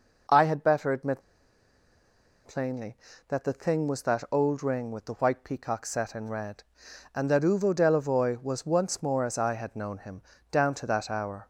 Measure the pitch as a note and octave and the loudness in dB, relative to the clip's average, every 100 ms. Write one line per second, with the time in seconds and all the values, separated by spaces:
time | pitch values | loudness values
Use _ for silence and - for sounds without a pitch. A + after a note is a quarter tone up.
0 | _ _ - C#3+ D#3 D3+ D#3 D3+ C#3+ C3+ | _ _ 4 6 6 2 2 2 0 -2
1 | C#3 C3 _ _ _ _ _ _ _ _ | -2 -4 _ _ _ _ _ _ _ _
2 | _ _ _ _ - - C3 B2+ G#2+ - | _ _ _ _ -10 -6 -4 -6 -10 -14
3 | - - _ C#3 - C3 - D#3+ D3+ C#3 | -20 -20 _ -4 -2 -2 -2 0 0 -2
4 | - A#2 - C#3+ C#3+ C#3+ C#3 B2+ A#2+ A2 | 0 -2 0 2 2 0 -2 -2 -4 -8
5 | - A#2 B2+ C3 - C3 - A2+ - A#2+ | -10 0 0 0 -8 -8 -4 -4 -4 -4
6 | A2 A2+ A2 A2 G#2 G#2 _ _ - - | -4 -6 -6 -6 -8 -12 _ _ -20 -20
7 | - C3+ C#3 C#3+ D#3+ G3+ G3+ F3 D#3+ D#3 | -10 -4 2 2 4 2 0 4 4 4
8 | C#3 C3 B2 A#2+ C3 B2+ D#3 F3 F#3 - | 2 2 2 0 -4 -6 0 0 0 -4
9 | D3 C3 B2 A#2+ A#2 A2+ A2+ A2 G#2 G2+ | -2 0 0 0 -2 -2 -8 -8 -8 -8
10 | G#2+ F#2+ - _ _ D3+ C#3+ C#3 A#2 G#2+ | -12 -14 -18 _ _ 2 2 -2 -2 -2
11 | - G#2+ G#2 G2+ | 0 -6 -4 -8